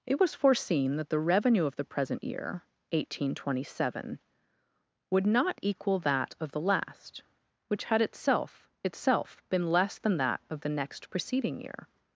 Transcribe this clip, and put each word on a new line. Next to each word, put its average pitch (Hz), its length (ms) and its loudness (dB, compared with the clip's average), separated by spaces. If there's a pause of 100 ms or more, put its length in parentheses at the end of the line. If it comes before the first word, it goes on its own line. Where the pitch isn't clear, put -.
It 285 140 0
was 359 160 2
foreseen 147 600 2
that 151 140 -4
the 156 100 0
revenue 190 460 4
of 139 100 -2
the - 80 -4
present 135 400 -2
year - 400 -6 (280)
eighteen 147 440 -2
twenty 135 460 -4
seven - 380 -4 (880)
would 190 180 2
not 247 340 2
equal 196 380 -2
that 139 400 0
of 151 120 -6
the - 80 -4
last, - 640 -4 (460)
which - 180 -4
had 220 160 2
itself - 680 -2 (160)
itself - 680 0
been 175 200 0
less 175 300 2
than 202 180 2
that 127 320 0
of 151 120 -6
the - 80 -4
next 147 420 -4
preceding 220 500 -2
year. - 260 -12 (280)